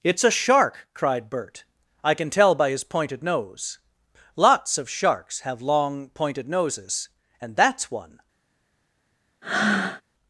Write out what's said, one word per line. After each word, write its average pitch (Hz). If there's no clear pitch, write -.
"It's 180
a 233
shark!" -
cried 123
Bert. 117
"I 151
can 151
tell 190
by 139
his 135
pointed 143
nose. 143
Lots -
of 135
sharks -
have 127
long, 143
pointed 135
noses, 147
and 113
that's 254
one!" 98